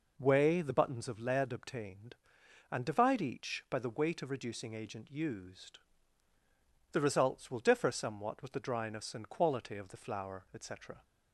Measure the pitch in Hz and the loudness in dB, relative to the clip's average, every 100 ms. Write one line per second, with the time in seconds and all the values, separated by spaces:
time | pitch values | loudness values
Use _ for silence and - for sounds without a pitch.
0 | _ _ 135 135 151 175 147 123 117 117 | _ _ 6 8 6 4 2 2 2 0
1 | 120 107 117 131 131 120 - 127 104 95 | -6 -6 0 0 0 -4 -8 -10 -10 -12
2 | 117 - _ _ - - _ 127 123 151 | -18 -20 _ _ -20 -20 _ -4 0 6
3 | 254 262 143 104 - - _ 135 117 110 | 6 4 0 -4 -8 -8 _ -2 -2 0
4 | 156 170 135 135 120 110 120 110 110 117 | 0 0 -6 -4 -6 -6 -8 -8 -8 -10
5 | 110 139 156 104 90 92 - - _ _ | -10 -4 -4 -4 -8 -16 -20 -20 _ _
6 | _ _ _ _ _ _ _ _ _ 170 | _ _ _ _ _ _ _ _ _ 2
7 | 143 165 131 - - 120 233 240 139 - | 4 4 2 2 -8 0 4 4 2 0
8 | 127 104 104 - 139 135 135 120 110 107 | -6 -6 -8 -8 -8 -6 -2 -2 -2 -6
9 | - 113 104 - 170 127 - 101 95 - | -10 -10 -12 2 2 2 -6 -10 -10 -12
10 | - 104 98 95 - 110 - 104 - - | -6 -6 -6 -10 -12 -14 -12 -12 -12 -16
11 | _ _ _ | _ _ _